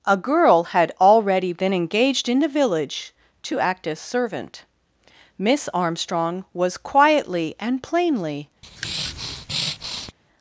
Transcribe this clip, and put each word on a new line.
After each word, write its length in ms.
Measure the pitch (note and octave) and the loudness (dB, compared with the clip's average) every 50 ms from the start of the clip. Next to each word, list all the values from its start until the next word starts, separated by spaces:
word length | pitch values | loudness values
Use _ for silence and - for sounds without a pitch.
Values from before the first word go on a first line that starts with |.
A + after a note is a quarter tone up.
| _ | _
A 100 | G#3 G3+ | 0 0
girl 460 | F#3+ - A#3+ D4 E4+ E4+ B3+ F3+ E3 E3+ | 0 0 0 2 4 6 6 6 6 4
had 280 | - - F#3 E3 - - _ | 2 2 2 2 2 2 _
already 540 | F#3 G3 G#3+ A3+ G#3+ G3 F#3+ F#3+ F#3 F3+ E3+ | 6 8 8 6 4 2 0 0 0 -2 -2
been 200 | - F#3+ F#3+ G3 | -2 0 0 0
engaged 540 | F3+ E3+ E3 - G#3+ B3 C#4 B3+ - - | 0 -2 0 0 2 2 2 0 0 -2
in 120 | B3 A#3+ C4+ | 0 0 2
the 80 | D#4 | 0
village 640 | D#4 C4+ D4+ C#4 A#3 E3+ D#3 D3 C3+ - - - - _ _ _ _ _ _ - | 0 2 0 2 2 2 0 -2 -4 -6 -12 -12 -14 _ _ _ _ _ _ -8
to 160 | - E4+ - | -6 -2 0
act 260 | - F3+ F#3 - - | 0 0 -2 -2 -6
as 140 | E3 D#3 - | -6 -6 -6
servant. 680 | - - - B3 B3 A3 F#3 C3+ F#2 - - - - _ _ _ _ _ _ _ _ _ _ _ _ _ _ | -8 -4 -2 -2 -2 -2 -4 -8 -10 -10 -16 -20 -20 _ _ _ _ _ _ _ _ _ _ _ _ _ _
Miss 320 | - F#3 G#3+ C4+ C#4+ - - - | -2 0 0 0 0 -2 -4 -2
Armstrong 680 | F3 F3+ E3+ E3 E3 - - F#3+ E3 E3 E3 F3 F#3 F#3 _ _ | -2 -2 -2 -2 -4 -6 -4 -2 -2 -2 -2 -4 -6 -12 _ _
was 240 | F3 F3+ F3+ F3+ | -2 -2 -2 -2
quietly 800 | - _ - - C#4 C#4+ D#4 D4+ C#4+ - - F3+ E3+ E3 D#3 - - | -6 _ 0 4 4 6 6 4 2 0 -2 -4 -4 -4 -4 -6 -8
and 240 | G#3 A3+ B3+ C4 - | -6 -4 -4 -4 -4
plainly 680 | - E4 E4+ F4 F4 D4 G#3+ F3 D#3 D3 C#3+ D3 _ _ _ - - - - - - - - - - - - - - - - - - - - - D#3+ - - - - - - - - _ _ _ _ _ _ | -2 -2 0 0 0 0 -2 -2 -4 -6 -6 -10 _ _ _ -20 -20 -16 -12 -12 -10 -8 -8 -8 -10 -10 -12 -12 -12 -12 -14 -12 -8 -8 -6 -6 -6 -8 -10 -12 -12 -12 -12 -14 -14 _ _ _ _ _ _